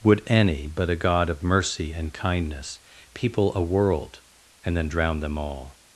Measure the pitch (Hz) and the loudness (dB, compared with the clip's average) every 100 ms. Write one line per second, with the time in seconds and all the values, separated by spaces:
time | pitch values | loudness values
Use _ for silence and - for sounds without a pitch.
0 | 107 104 - 113 101 73 73 80 87 82 | 6 4 4 4 4 0 -6 -4 -2 0
1 | 92 87 85 76 90 95 - - 78 82 | 2 2 2 -2 2 2 0 -6 -8 -6
2 | 80 - 92 90 78 71 76 - - - | -8 -4 -2 -2 -4 -8 -12 -16 -20 -20
3 | - - 120 110 98 98 85 95 101 78 | -20 -6 -4 0 0 0 0 2 2 2
4 | - - _ _ _ _ - 85 80 82 | -4 -16 _ _ _ _ -4 -2 -2 0
5 | 82 78 76 76 73 69 64 - _ | 0 -2 -4 -6 -6 -10 -14 -20 _